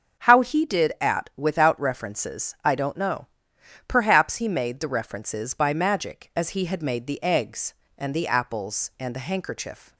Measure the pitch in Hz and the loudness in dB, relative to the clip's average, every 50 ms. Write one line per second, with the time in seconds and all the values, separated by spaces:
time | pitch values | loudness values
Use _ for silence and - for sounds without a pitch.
0 | _ _ _ _ - - 240 254 247 - - 302 320 - 208 175 160 151 - _ | _ _ _ _ 6 8 8 8 8 2 0 -2 -2 0 2 2 2 2 0 _
1 | 139 131 104 95 - - _ - 143 151 147 165 156 160 - - 139 135 127 - | 0 0 0 0 -4 -8 _ -2 -2 0 4 6 4 4 4 2 -2 -2 -2 -2
2 | - 101 104 - - - 69 90 - - - _ - 151 139 127 139 143 - - | -8 -8 -6 -6 -8 -8 -6 -8 -8 -10 -10 _ 0 0 0 0 -2 -4 -4 -4
3 | 196 190 147 - 127 _ _ _ _ _ _ _ _ - - - _ - - 247 | -4 -4 -4 -6 -10 _ _ _ _ _ _ _ _ -20 -20 -20 _ 0 0 0
4 | 214 220 185 156 151 - - - 233 220 185 139 123 120 123 139 160 139 131 113 | 4 8 6 6 6 4 -2 -4 -2 -2 0 0 -2 -2 -4 -4 -4 -2 -2 -4
5 | 110 - - 104 107 - - 107 110 127 - - 147 143 147 160 180 196 208 185 | -4 -4 -10 -8 -8 -6 -6 -6 -6 -6 -2 0 0 0 2 0 0 0 0 0
6 | - 92 - _ - _ _ 165 170 - - 196 185 165 190 170 156 139 123 120 | -2 -8 -12 _ -20 _ _ -4 -4 -2 -2 -4 -2 -2 -4 -4 -2 -4 -4 -4
7 | 120 143 143 - - 180 175 143 110 104 107 - - - _ _ _ _ _ _ | -4 -6 -6 -4 0 2 2 2 0 -2 -8 -8 -8 -8 _ _ _ _ _ _
8 | 139 139 139 165 170 - - 123 120 _ 117 107 98 104 104 - - - _ - | -6 -4 -2 -4 -2 2 0 0 0 _ -6 -6 -6 -6 -6 -6 -6 -6 _ -8
9 | 131 127 120 127 123 147 190 190 - - 120 - - - - - - - _ | -8 -8 -8 -8 -6 -4 -4 -4 -4 -6 -10 -8 -10 -12 -12 -14 -20 -20 _